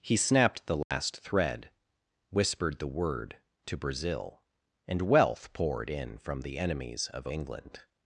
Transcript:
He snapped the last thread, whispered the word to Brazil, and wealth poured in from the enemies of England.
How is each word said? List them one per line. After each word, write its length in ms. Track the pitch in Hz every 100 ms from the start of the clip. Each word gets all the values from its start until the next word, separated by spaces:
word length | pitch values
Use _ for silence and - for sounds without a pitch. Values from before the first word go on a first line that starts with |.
He 160 | - 113
snapped 480 | - 135 120 -
the 120 | - 76
last 400 | 73 67 - -
thread, 520 | - 98 80 58 - _ _ _ _ _ _
whispered 480 | 98 101 - 82 71
the 80 | 73
word 480 | 69 85 64 55 - _ _ -
to 100 | 76
Brazil, 640 | 69 67 85 69 50 - _ _ _ _ -
and 160 | 90
wealth 500 | 90 147 80 55 -
poured 380 | - 82 60 57
in 260 | 73 60 57
from 240 | - 69
the 160 | 69 67
enemies 520 | 90 73 62 60 -
of 140 | 67 65
England. 540 | 78 69 55 - - _ _